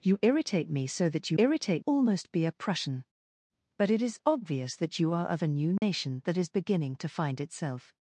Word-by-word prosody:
You 190 +1 +4
irritate 220 - +3
me 140 -4 -2
so 170 +5 +1
that 160 -1 -3
you 160 - +1
irritate 230 - +3
almost 255 -10 +2
be 165 -2 +1
a 165 - -1
Prussian. 150 -7 -3 0.7
But 205 0 +3
it 220 0 +4
is 240 -2 -2
obvious 165 - 0
that 165 0 -3
you 165 0 +3
are 170 0 0
of 170 -1 -2
a 165 - +2
new 150 +3 +1
nation 175 -10 -1
that 175 0 -1
is 180 -3 0
beginning 170 -9 -1
to 165 - -6
find 145 -4 -3
itself." 145 -3 -7
170 Hz, 205 wpm, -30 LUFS, 145-205 Hz, 0.7 s, You